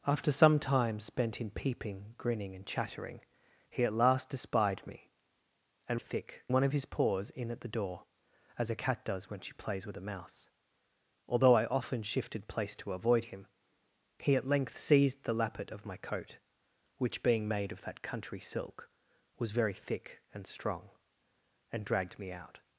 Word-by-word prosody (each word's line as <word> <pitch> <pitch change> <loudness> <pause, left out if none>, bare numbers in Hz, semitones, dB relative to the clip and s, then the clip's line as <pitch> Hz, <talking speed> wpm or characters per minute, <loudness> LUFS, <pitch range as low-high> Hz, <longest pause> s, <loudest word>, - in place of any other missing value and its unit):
After 145 +2 +3
some 155 +2 +9
time 130 -7 +2
spent 115 +1 -1
in 115 -4 -4
peeping, 105 -3 -5
grinning, 105 -6 -2
and 95 +1 -14
chattering, - - -4 0.5
he 125 - +2
at 105 - 0
last 130 +3 +4
espied 110 -6 +1
me; - - -14 0.8
and - - -1
thick - - -6
one 130 +1 +6
of 140 +1 +3
his 140 -2 +1
paws 95 +1 0
in 120 -2 -6
at 120 - -7
the 120 - -8
door, 95 -6 -3 0.5
as 120 -1 0
a 115 - -1
cat 130 +1 -1
does 95 0 -4
when 105 -3 -7
she - - -9
plays 95 -3 -5
with 105 - -8
a 95 - -9
mouse, 95 -6 -9 0.8
although 125 +1 +8
I 110 - +6
often 125 -1 -1
shifted 105 - -3
place - - -3
to 100 - -6
avoid 115 +5 +3
him, 95 0 -12 0.7
he 140 - +4
at 130 - 0
length 140 -2 +1
seized 140 -2 +5
the 115 - 0
lappet 115 -1 -2
of - - -11
my - - -7
coat - - -7 0.6
(which 125 -2 -1
being 115 -3 +3
made 100 -2 -1
of - - -11
that - - -9
country - - -6
silk, - - -6 0.5
was 115 -3 -2
very 110 -3 +2
thick - - -7
and - - -10
strong), - - -5 0.8
and 105 -3 -4
dragged 95 -2 -1
me 95 -3 -7
out. 90 -1 -12
115 Hz, 175 wpm, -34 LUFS, 100-130 Hz, 0.8 s, some